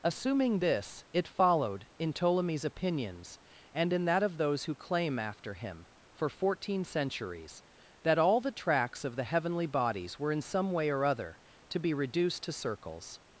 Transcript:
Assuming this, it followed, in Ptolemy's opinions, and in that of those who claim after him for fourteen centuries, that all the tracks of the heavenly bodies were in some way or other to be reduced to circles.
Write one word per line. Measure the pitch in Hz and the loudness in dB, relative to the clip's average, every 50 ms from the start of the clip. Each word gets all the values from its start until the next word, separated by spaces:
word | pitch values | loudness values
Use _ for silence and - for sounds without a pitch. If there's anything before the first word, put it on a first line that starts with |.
| - | 2
Assuming | 170 170 - - 262 277 269 262 247 220 185 | 0 0 0 0 0 2 4 4 4 2 2
this, | 180 170 135 104 98 - - - - - - | 4 2 2 2 -2 -8 -14 -18 -18 -2 0
it | 175 175 | 0 0
followed, | - - - 185 180 175 156 131 107 98 101 - - - - | 0 2 4 6 6 6 4 2 0 -2 -6 -10 -16 -6 -4
in | 165 160 | -2 -2
Ptolemy's | 147 - 175 175 180 185 180 175 160 143 - | 0 2 2 4 4 4 2 0 -2 -2 -2
opinions, | 147 - - 185 185 170 147 120 98 90 87 87 - - - - - - - - - | -4 -4 -2 -2 0 0 0 -2 -4 -6 -10 -14 -16 -18 -18 -20 -20 -20 -20 -20 -8
and | - 160 170 175 175 | -2 -2 0 2 2
in | 180 175 | 2 2
that | 170 170 190 202 | 2 2 2 2
of | 202 170 | 0 0
those | 151 156 147 147 139 - | 0 0 0 0 0 -2
who | - 147 | -6 -6
claim | - - - 180 170 175 156 135 | -6 -4 -2 -2 0 0 0 0
after | 117 110 107 101 - - 110 101 | -2 -2 -4 -6 -8 -10 -10 -8
him | 85 113 101 85 82 85 - - - - - | -8 -8 -10 -10 -12 -16 -20 -20 -20 -20 -20
for | - - 156 | -8 -4 -4
fourteen | 143 - - 190 196 190 - - - 196 190 180 | -4 -2 0 0 0 0 -2 -4 -4 -2 -2 -4
centuries, | - - 160 143 135 - - 113 92 87 82 80 - - - - - - - - - - - - | -2 -2 -2 -2 -2 -2 -4 -6 -6 -8 -10 -12 -14 -18 -20 -20 -20 -20 -20 -20 -20 -20 -2 2
that | 160 160 | 2 4
all | 160 160 180 214 247 | 6 6 6 4 4
the | 226 277 | 2 -2
tracks | 226 - - 180 151 135 120 123 - - - | -6 -2 0 2 4 4 2 0 -2 -6 -6
of | 135 120 | -4 -2
the | 127 127 | -4 -2
heavenly | 104 165 170 160 170 175 170 170 | 0 0 0 2 2 -2 0 -2
bodies | 151 135 139 123 117 107 98 90 85 - - | 0 0 2 2 2 0 -2 -4 -6 -6 -4
were | 143 151 | -2 0
in | 151 151 | 0 0
some | 143 - - 190 190 190 180 | -2 0 0 0 0 2 0
way | 165 156 151 | 0 0 0
or | 143 135 139 | 2 2 2
other | 143 139 113 98 82 - - - - - - - - | 2 2 0 -4 -8 -10 -16 -20 -20 -20 -20 -16 -6
to | - 175 | -6 -2
be | 160 170 151 | 0 0 2
reduced | 139 143 127 120 175 175 180 170 - - | 2 0 0 2 0 0 0 0 -4 -8
to | - | -8
circles. | 151 - - 123 107 - - 82 80 82 - - - - - - - - | -8 -6 -4 -6 -6 -6 -8 -12 -10 -10 -12 -14 -16 -18 -20 -20 -20 -20